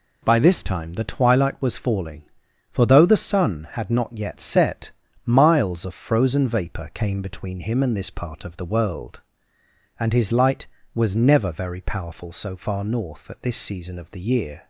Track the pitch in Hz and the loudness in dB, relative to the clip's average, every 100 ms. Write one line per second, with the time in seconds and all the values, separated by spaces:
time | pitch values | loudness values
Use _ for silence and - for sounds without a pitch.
0 | _ _ - 117 147 185 - 90 82 90 | _ _ 0 4 4 4 -2 -4 -4 -6
1 | 107 - 123 131 139 - 131 - 127 104 | -6 0 2 4 2 -2 -4 -2 -2 -2
2 | 82 76 - _ _ _ _ - 117 135 | -4 -12 -18 _ _ _ _ 0 6 6
3 | 175 214 - 202 151 78 78 - 101 117 | 8 4 2 2 0 -2 -8 -8 -2 -2
4 | 117 113 101 - - 185 131 - - _ | -2 -6 -8 -4 0 2 2 -2 -16 _
5 | _ _ - 123 151 160 98 85 92 - | _ _ 2 6 6 4 0 -4 -8 -10
6 | - 113 131 139 131 110 87 - 80 - | -2 2 2 2 0 0 -4 -8 -10 -4
7 | 107 98 92 - 92 92 92 123 131 104 | -2 -2 -4 -6 -6 -6 -2 0 0 0
8 | 92 - 85 78 85 82 87 110 107 78 | -2 -4 -8 -8 -12 -8 -2 0 0 -4
9 | 60 - _ _ _ _ _ _ _ _ | -10 -16 _ _ _ _ _ _ _ _
10 | 113 120 107 117 131 131 - _ - 113 | 0 2 2 2 2 0 -12 _ -10 -2
11 | 113 101 123 147 101 80 92 90 - 98 | 0 4 4 4 2 -4 -6 -4 -4 -4
12 | 85 - 87 - 101 92 - 101 104 120 | -6 -10 -12 -8 -8 -6 -4 -2 -2 -2
13 | 85 - - - 127 - - 95 85 90 | -4 -10 -16 -6 -4 -2 -2 -4 -8 -10
14 | 82 90 98 123 76 73 | -10 -8 -2 -2 -2 -10